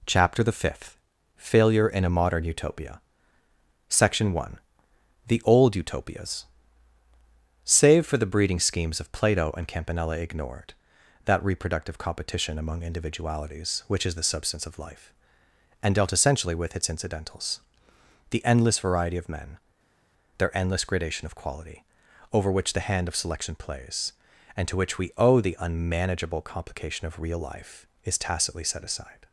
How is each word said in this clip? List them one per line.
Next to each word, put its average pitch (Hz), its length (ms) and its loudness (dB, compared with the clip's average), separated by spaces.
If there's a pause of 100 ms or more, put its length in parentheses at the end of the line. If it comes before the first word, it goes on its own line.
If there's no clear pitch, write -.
CHAPTER 92 360 4
THE 110 80 2
FIFTH - 460 -6 (400)
Failure 110 500 6
in 98 160 2
a 90 60 4
Modern 87 340 2
Utopia 78 560 -6 (880)
Section 104 460 2
one 73 240 -6 (680)
The - 180 2
old 120 300 8
Utopias - 720 -8 (1160)
save 160 440 8
for 139 100 0
the 113 80 2
breeding 95 340 2
schemes 82 400 -2
of - 140 -10
Plato 92 420 2
and 90 120 -6
Campanella 82 500 -4
ignored 80 560 -8 (520)
that 95 200 4
reproductive 85 540 -4
competition - 580 -4
among 80 260 -6
individualities 78 1040 -6
which - 180 -2
is 87 100 -2
the 82 80 -4
substance - 420 -4
of 80 140 -12
life, 78 340 -18 (680)
and 101 120 2
dealt 98 160 4
essentially 95 440 2
with 85 200 -6
its - 140 -2
incidentals. 80 680 -8 (720)
The 117 120 -2
endless 117 360 4
variety 87 360 0
of 87 140 -6
men, 71 300 -12 (760)
their - 180 0
endless 92 300 0
gradation 85 400 -4
of 78 100 -12
quality, 78 500 -12 (480)
over 98 180 2
which 95 220 0
the 95 80 0
hand 90 260 0
of 82 80 -8
selection 82 400 -6
plays, - 560 -8 (460)
and 90 100 -2
to 92 100 -2
which 92 220 0
we 92 180 -2
owe 123 220 8
the 98 200 0
unmanageable 85 840 -2
complication - 680 -10
of 78 140 -10
real 82 180 -4
life, - 500 -12 (160)
is - 140 -4
tacitly - 460 -4
set - 200 -6
aside. - 360 -12 (120)